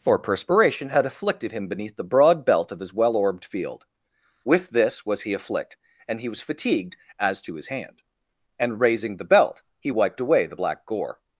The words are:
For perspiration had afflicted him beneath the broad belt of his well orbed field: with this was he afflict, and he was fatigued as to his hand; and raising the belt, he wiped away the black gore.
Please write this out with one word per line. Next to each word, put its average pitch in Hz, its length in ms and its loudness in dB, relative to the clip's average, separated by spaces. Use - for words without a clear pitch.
For 110 160 4
perspiration 151 720 0
had 135 160 2
afflicted 135 460 -4
him 104 160 -6
beneath 101 280 -8
the - 80 -8
broad 143 440 4
belt 87 260 2
of 85 80 -12
his 90 140 -12
well 113 240 2
orbed 98 260 -2
field: 73 400 -8
with 165 240 2
this 113 340 2
was 104 180 -4
he 101 120 -4
afflict, 90 420 -6
and 113 140 -6
he 123 80 -6
was 104 100 -10
fatigued 147 560 -4
as 98 240 -2
to 82 140 -12
his 76 100 -10
hand; 127 340 -12
and 120 220 -2
raising 113 380 0
the 95 80 -12
belt, - 340 4
he 143 120 -6
wiped 107 320 0
away 127 260 2
the 80 100 -14
black 82 320 -4
gore. 85 360 -6